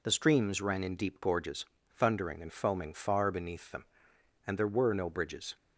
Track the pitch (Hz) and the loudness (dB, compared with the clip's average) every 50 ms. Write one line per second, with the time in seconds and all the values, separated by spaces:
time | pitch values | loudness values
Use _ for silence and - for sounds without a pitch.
0 | _ 113 - - - 160 156 135 110 101 98 92 101 101 95 95 95 92 92 90 | _ 0 -2 2 4 6 6 6 4 2 -2 -2 0 0 0 0 -2 -4 -2 -2
1 | 107 92 - _ - 98 87 87 - 73 71 - - _ _ _ _ _ _ - | -2 -4 -4 _ 0 2 2 2 0 -4 -8 -8 -10 _ _ _ _ _ _ 2
2 | 123 113 110 98 95 85 78 80 82 82 - - - 104 98 92 80 76 - - | 2 2 4 0 -2 -6 -6 -8 -12 -12 -8 -2 0 0 0 0 -4 -8 -10 -6
3 | - - 101 101 101 101 92 90 87 87 85 82 - - - - - _ _ _ | 0 2 2 4 2 2 0 -2 -4 -4 -8 -8 -12 -12 -14 -14 -14 _ _ _
4 | - _ _ _ _ _ _ _ _ - 101 98 107 104 101 120 131 117 104 95 | -20 _ _ _ _ _ _ _ _ -4 0 0 0 0 2 2 2 4 2 2
5 | 90 85 80 90 82 76 78 69 - - - _ _ _ _ | -2 -2 -2 -2 -4 -4 -4 -10 -10 -12 -12 _ _ _ _